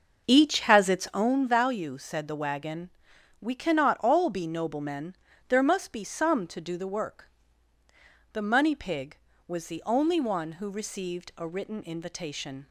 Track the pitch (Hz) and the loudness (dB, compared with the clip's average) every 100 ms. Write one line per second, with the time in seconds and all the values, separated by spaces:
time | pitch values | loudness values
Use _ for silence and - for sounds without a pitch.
0 | _ _ - 262 302 - - 208 185 185 | _ _ 6 6 6 2 8 8 8 0
1 | - 196 226 269 262 233 254 233 156 131 | -2 -2 0 2 2 2 2 -2 -6 -8
2 | - 160 151 151 147 143 156 160 180 _ | -8 -8 -6 -4 -4 -4 -6 -10 -12 _
3 | _ - _ _ 208 254 330 311 269 - | _ -20 _ _ -8 -4 0 4 4 2
4 | 226 320 349 196 165 165 160 151 147 143 | 4 4 2 -2 -4 -4 -4 -4 -6 -8
5 | 165 - _ _ _ 254 269 381 - 226 | -10 -14 _ _ _ 2 4 2 -2 -12
6 | 196 - 311 285 170 - 165 175 190 208 | -10 -2 0 0 -2 -8 -8 -6 -4 -4
7 | 190 - - _ _ _ _ _ _ _ | -6 -10 -20 _ _ _ _ _ _ _
8 | - _ _ 220 208 240 311 285 - 151 | -20 _ _ -6 2 4 4 0 -4 -6
9 | 139 - _ _ - 175 - 160 - 247 | -6 -16 _ _ -6 -6 -6 -8 0 2
10 | 311 349 240 185 160 160 202 196 208 - | 2 2 0 -2 -4 -8 -8 -6 -8 -6
11 | 185 175 - - 165 180 - 214 170 165 | -6 -6 -10 -10 -8 -8 -8 -10 -8 -8
12 | 170 - 165 143 147 135 143 | -8 -10 -10 -8 -10 -12 -14